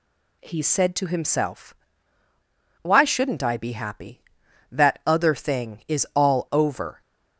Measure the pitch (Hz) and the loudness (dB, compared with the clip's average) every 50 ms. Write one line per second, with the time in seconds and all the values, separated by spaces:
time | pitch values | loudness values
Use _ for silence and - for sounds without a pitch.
0 | _ _ _ _ _ _ _ _ - - - 160 143 - - - 185 180 180 - | _ _ _ _ _ _ _ _ -14 -8 -6 -4 -2 -2 0 0 0 0 0 -4
1 | 196 165 180 170 156 - - 143 107 87 101 - - - - _ _ _ _ _ | -4 -4 -4 -4 -2 -2 -2 -2 -2 -2 -4 -12 -20 -20 -20 _ _ _ _ _
2 | _ _ _ _ _ _ _ _ _ _ _ _ _ _ _ _ _ 170 190 254 | _ _ _ _ _ _ _ _ _ _ _ _ _ _ _ _ _ 4 4 4
3 | 302 285 - - 262 269 185 135 139 120 120 113 113 120 117 110 120 104 104 _ | 6 4 0 -2 -2 -2 -2 -2 -2 -2 -2 -4 -6 -8 -8 -6 -8 -10 -10 _
4 | 90 101 120 _ _ _ _ _ _ _ _ _ _ _ 123 139 147 139 - - | -16 -18 -18 _ _ _ _ _ _ _ _ _ _ _ 2 4 4 4 4 0
5 | _ 160 160 165 170 160 147 - - - 139 127 120 113 104 104 _ - 156 143 | _ 0 2 4 4 2 0 0 -2 -4 -2 -2 -4 -6 -12 -16 _ -4 -4 -4
6 | - - _ 143 147 139 135 127 - _ - 151 156 151 127 - 87 76 - - | -4 -2 _ 2 2 4 2 0 -2 _ 0 0 0 0 -2 -6 -8 -8 -8 -16
7 | _ _ _ _ _ _ _ | _ _ _ _ _ _ _